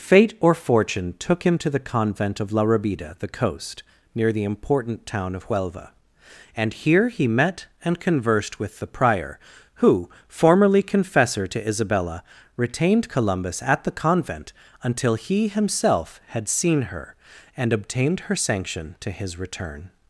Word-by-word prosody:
Fate 205 +3 +7
or 170 -1 +6
fortune 110 - 0
took 175 - -1
him 175 -2 +4
to 160 - -2
the 140 -2 -1
convent 105 -4 -2
of 105 -2 -5
La 110 0 +2
Rabida, 110 -3 -1
the - - -6
coast, - - -5 0.3
near 115 -1 +2
the 110 -1 -3
important 115 +3 -3
town 95 -3 -5
of 90 -1 -13
Huelva, 95 -4 -5 0.6
and 110 -1 -1
here 165 - +4
he 170 - -1
met 140 +11 +1 0.2
and 170 0 -1
conversed 115 - 0
with - - -7
the - - -8
prior, - - 0 0.4
who, 85 - +4 0.2
formerly 195 +4 +6
confessor 185 - +1
to 100 - -6
Isabella, 100 -6 -2 0.3
retained 165 - +1
Columbus 95 -7 -2
at - - +1
the - - -2
convent 160 - -1 0.3
until 120 -2 0
he 200 - -1
himself 210 0 0
had 115 -3 -7
seen 160 - +2
her 90 - -11 0.4
and 120 -3 0
obtained 130 - -2
her 200 - +1
sanction 90 - -3
to 100 - -7
his 90 -1 -9
return. 90 -2 -10
115 Hz, 150 wpm, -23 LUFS, -, 0.6 s, Fate